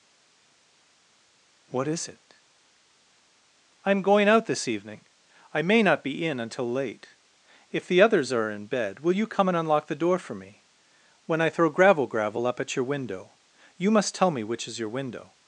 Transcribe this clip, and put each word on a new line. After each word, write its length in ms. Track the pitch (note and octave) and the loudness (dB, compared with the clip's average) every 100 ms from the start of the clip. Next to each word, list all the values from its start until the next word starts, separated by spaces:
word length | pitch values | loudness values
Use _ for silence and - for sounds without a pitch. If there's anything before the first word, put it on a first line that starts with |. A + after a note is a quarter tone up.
| _ _ _ _ _ _ _ _ _ _ _ _ _ _ _ _ _ | _ _ _ _ _ _ _ _ _ _ _ _ _ _ _ _ _
"What 160 | B2 C#3 | -6 -4
is 220 | E3+ - | -6 -8
it?" 240 | - _ _ _ _ _ _ _ _ _ _ _ _ _ _ _ _ | -16 _ _ _ _ _ _ _ _ _ _ _ _ _ _ _ _
"I 60 | G3 | -2
am 100 | G3 | 0
going 260 | F3+ G#3 G3+ | 4 4 6
out 200 | A3+ A3+ | 4 2
this 200 | B2+ - | -6 -4
evening. 380 | G#2+ G#2 G#2+ _ _ _ _ _ | -6 -8 -20 _ _ _ _ _
I 80 | D#3 | -4
may 220 | E3 A3+ | 2 4
not 200 | G3 C#3+ | 4 2
be 220 | C#3 E3 | -2 -6
in 140 | E3 B2+ | -6 -6
until 320 | A2+ - A#2+ | -8 -6 -4
late. 380 | B2+ C3 F#2 - _ _ _ _ _ _ | -4 -6 -10 -20 _ _ _ _ _ _
If 160 | E3+ - | -10 0
the 140 | F3+ | 6
others 320 | A3 G3+ B2+ | 6 4 0
are 160 | B2 G#2+ | -2 -2
in 160 | G#2 | -6
bed, 360 | G#2 C3 G#2 G#2 | -6 -4 -4 -4
will 140 | D#3+ | -2
you 120 | F#3 A3 | 0 -2
come 220 | - F#3+ | 0 0
and 80 | E3+ | 0
unlock 300 | D#3+ D3+ - | 0 0 0
the 80 | |
door 220 | D3+ E3+ F3+ | -2 0 0
for 180 | - | -4
me 300 | G2+ F#2+ - _ _ _ _ _ _ - | -14 -14 -20 _ _ _ _ _ _ -4
when 160 | D#3+ | 0
I 80 | D#3+ | 0
throw 180 | - E3 | 2 0
gravel 380 | C#3+ F#3 E3 A2+ | 6 6 6 0
gravel 400 | A#2 G#2+ A2+ B2 | -2 -2 -2 -4
up 120 | A#2+ | -4
at 160 | C3 | -6
your 100 | - | -4
window? 500 | B2 C#3+ A#2+ F#2 G#2 _ _ _ - _ | -4 -4 -6 -12 -14 _ _ _ -20 _
You 140 | F#3 | 2
must 240 | A3 - | 2 0
tell 160 | - F#3 | 0 0
me 120 | C#3 | 0
which 240 | G#2+ A#2 - | -6 -6 -8
is 120 | A2+ | -8
your 100 | A2 | -6
window." 460 | B2 C3+ F#2+ F#2 _ | -6 -8 -12 -16 _